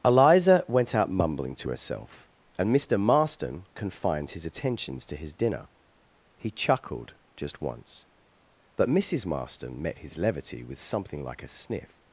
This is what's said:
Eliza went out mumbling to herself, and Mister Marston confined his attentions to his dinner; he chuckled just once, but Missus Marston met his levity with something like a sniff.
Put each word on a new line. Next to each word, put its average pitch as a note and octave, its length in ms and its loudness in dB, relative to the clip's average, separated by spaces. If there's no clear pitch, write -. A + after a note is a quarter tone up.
Eliza E3+ 640 8
went A#2+ 280 2
out G#2+ 160 4
mumbling D2+ 420 0
to - 160 -6
herself, - 600 -8
and G2 140 0
Mister B2+ 260 4
Marston G2+ 760 2
confined E2 560 -4
his E2 140 -10
attentions E2 600 -6
to D2 120 -8
his D2+ 180 -10
dinner; G#2 360 -2
he A2 140 -6
chuckled - 680 -2
just - 260 -10
once, A#1+ 460 -8
but G2 120 4
Missus D#3 380 0
Marston C2 560 -6
met E2 160 -6
his - 180 -14
levity D#2+ 460 -4
with B1+ 160 -12
something E2 460 -6
like B1+ 180 -10
a - 60 -16
sniff. - 500 -10